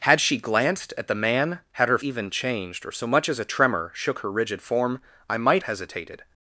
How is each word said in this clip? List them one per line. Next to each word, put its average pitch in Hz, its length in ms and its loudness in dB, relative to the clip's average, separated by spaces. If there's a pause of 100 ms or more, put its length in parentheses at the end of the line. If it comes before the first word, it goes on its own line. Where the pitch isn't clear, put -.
"Had 151 180 6
she - 180 2
glanced 117 600 0
at 110 100 -6
the 104 80 2
man, 127 440 0 (140)
had 123 140 2
her 120 140 2
even 120 300 -4
changed, 98 540 -4
or - 80 -10
so - 120 -8
much 135 240 2
as 131 120 -2
a 104 40 -4
tremor 95 500 2
shook - 260 -4
her 101 100 -4
rigid 107 320 -2
form, 123 380 -2 (280)
I 113 100 -2
might 127 260 4
hesitated. 92 600 -8 (240)